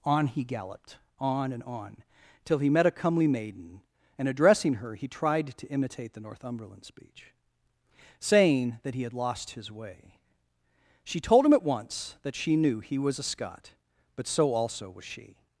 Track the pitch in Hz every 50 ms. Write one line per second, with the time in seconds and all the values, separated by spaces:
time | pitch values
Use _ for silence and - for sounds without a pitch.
0 | _ 147 147 151 151 131 113 147 123 123 127 110 95 92 98 - _ - - -
1 | _ _ _ _ 135 135 131 135 135 131 127 117 123 127 123 113 104 101 104 -
2 | - _ _ _ - - _ _ _ - 165 139 143 143 147 165 170 175 - -
3 | - 170 165 165 160 151 135 117 107 107 95 95 85 82 90 95 _ _ _ _
4 | _ _ _ - 131 135 131 135 151 190 214 - - 160 131 101 117 117 110 101
5 | 143 131 - - 165 151 151 160 151 139 123 - - - 147 139 135 127 - -
6 | 120 113 _ 110 107 107 110 - - 123 120 113 110 101 98 98 - - _ -
7 | - _ _ - - - _ _ _ _ _ _ _ _ _ _ _ _ _ _
8 | - - _ _ - - 208 208 196 170 143 131 123 120 117 113 _ 139 123 131
9 | 123 117 120 123 123 123 117 - - - - 120 107 107 107 107 110 101 87 -
10 | _ - _ _ _ _ _ _ _ _ _ _ _ _ _ _ _ _ _ _
11 | _ - - 170 - - 226 254 277 302 294 262 180 151 131 107 107 - - -
12 | - - - _ _ 139 - - - 165 156 156 156 143 113 107 101 - 143 135
13 | 139 143 135 - 135 - - - 117 92 87 - _ - _ _ _ _ _ _
14 | _ _ _ - 123 - - - 156 139 120 113 113 117 - - 107 95 92 98
15 | - - - - 107 98 95 _ _ _ _ _